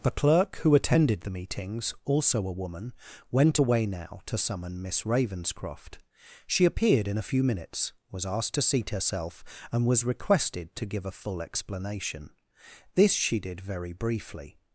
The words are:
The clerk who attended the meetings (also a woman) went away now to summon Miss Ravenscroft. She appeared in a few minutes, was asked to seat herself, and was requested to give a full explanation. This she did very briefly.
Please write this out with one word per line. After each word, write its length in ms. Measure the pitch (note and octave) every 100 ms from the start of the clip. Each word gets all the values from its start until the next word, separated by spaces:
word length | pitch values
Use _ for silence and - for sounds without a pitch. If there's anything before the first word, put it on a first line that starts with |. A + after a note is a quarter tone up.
The 60 | C3
clerk 460 | - C#3+ E3 G3 -
who 160 | D#3+
attended 480 | D3 - C#3 D3 G2+
the 80 | -
meetings 680 | F#2 F2+ - F#2 A2+ - - -
(also 420 | C#3+ - A#2 F#2+
a 40 |
woman) 420 | F2+ F#2 E2+ A#2+ - - - _
went 300 | B2 D#3 -
away 300 | B2+ A#2 G#2+
now 340 | F2+ E2 F2 -
to 100 | A2+
summon 420 | - F#2+ F2 F2+
Miss 280 | F#2+ - G#2+
Ravenscroft. 920 | B2 A#2+ F#2 E2+ - E2+ C#2 - - _ _ - -
She 200 | - -
appeared 420 | F3 - A3+ B2+ G2+
in 100 | G#2
a 60 |
few 200 | - C3
minutes, 500 | C3 G2 - - - _ _
was 120 | F#2+
asked 300 | F#2+ G#2 -
to 60 | -
seat 300 | - C3+ -
herself, 520 | G2+ - F#2+ E2+ - - - -
and 160 | A#2+ A#2+
was 180 | B2
requested 720 | A#2+ B2 - F#3+ - F2+ E2+
to 100 | -
give 220 | G#2 G2+ F#2
a 40 |
full 300 | - G#2+ F2+
explanation. 880 | E2+ - - F#2+ G2 G#2 - D#2 D2+ _ _ _ - - -
This 200 | - G#3
she 280 | - - A2
did 220 | F#2+ F2+
very 320 | F#2+ F#2 F2
briefly. 640 | E2+ A2+ A2 - D#2+ D2 _ _